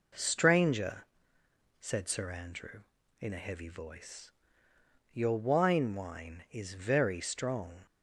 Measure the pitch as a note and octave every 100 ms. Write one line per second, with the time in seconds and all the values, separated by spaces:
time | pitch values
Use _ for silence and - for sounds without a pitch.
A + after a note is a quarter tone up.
0 | _ - - - E3 E3+ E3+ A2 F#2 -
1 | - _ _ _ _ _ _ _ - G#2+
2 | F#2 - F#2 F2 F2 E2+ - G#2 - _
3 | _ _ A2+ F#2 G#2 F2 E2 E2+ D#2+ D#2+
4 | - - - _ _ _ _ _ _ _
5 | _ B2 A#2 A2+ A2+ D3+ F#3 F3 B2 G2
6 | F#2 E2 E2 E2 - A2+ F#2+ F#2 G2 C#3
7 | A#2 F2 - - B2+ B2+ F2 F2 F#2+ _